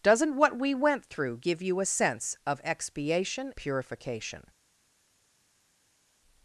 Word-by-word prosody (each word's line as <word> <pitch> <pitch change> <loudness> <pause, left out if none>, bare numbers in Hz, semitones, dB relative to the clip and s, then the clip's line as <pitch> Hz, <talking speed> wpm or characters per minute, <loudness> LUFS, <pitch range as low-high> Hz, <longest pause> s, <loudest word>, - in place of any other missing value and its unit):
Doesn't 265 +9 +6
what 300 -1 +5
we 275 +2 +1
went 280 0 +2
through 130 -6 -4
give 170 +8 -1
you 185 0 0
a 195 - +1
sense 115 - +2
of 145 -1 -1
expiation 175 - -2
purification?" 130 -4 -6
180 Hz, 110 wpm, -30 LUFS, -, -, Doesn't